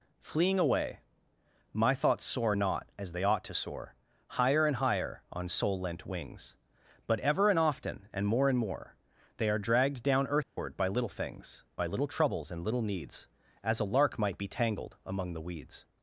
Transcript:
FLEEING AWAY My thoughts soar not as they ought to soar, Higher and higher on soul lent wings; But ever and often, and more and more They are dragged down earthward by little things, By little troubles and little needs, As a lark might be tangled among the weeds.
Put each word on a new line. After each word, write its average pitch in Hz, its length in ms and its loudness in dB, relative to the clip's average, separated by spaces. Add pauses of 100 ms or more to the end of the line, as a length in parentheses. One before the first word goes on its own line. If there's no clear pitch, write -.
(180)
FLEEING 190 400 0
AWAY 98 400 2 (720)
My 113 200 4
thoughts 135 300 2
soar 117 320 2
not 98 440 0
as 92 160 -6
they 87 100 -2
ought 101 220 2
to 92 100 -8
soar, 67 400 -6 (380)
Higher 143 340 2
and 139 100 0
higher 98 460 -2 (100)
on 90 160 -4
soul 98 320 2
lent 85 240 -4
wings; 82 500 -8 (520)
But 113 140 2
ever 165 280 2
and 175 100 4
often, 151 540 -2
and 101 140 0
more 127 220 2
and 127 100 2
more - 380 -6 (400)
They 110 120 0
are 107 100 2
dragged 120 440 2
down 135 240 2
earthward 95 500 -4
by 95 120 2
little 113 200 0
things, - 560 -8 (120)
By 87 100 0
little 104 200 -2
troubles 107 440 0
and 85 120 -4
little 117 200 0
needs, 95 440 -4 (360)
As 110 160 2
a 110 60 2
lark 127 340 2
might 101 180 0
be 101 120 -4
tangled 110 560 -2
among 92 280 -4
the 82 80 -4
weeds. 80 440 -8 (180)